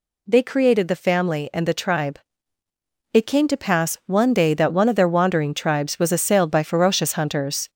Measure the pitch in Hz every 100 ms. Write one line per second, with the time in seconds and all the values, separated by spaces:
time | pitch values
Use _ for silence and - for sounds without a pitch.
0 | _ _ - 233 254 269 262 220 175 180
1 | - 180 180 151 147 - 170 165 - 170
2 | 143 139 _ _ _ _ _ _ _ _
3 | _ 226 - 277 302 277 - 170 165 -
4 | - 190 247 220 160 156 156 170 226 196
5 | 180 175 185 175 147 147 165 151 147 -
6 | 170 175 - 202 165 156 156 170 180 185
7 | 156 - 151 156 139 - -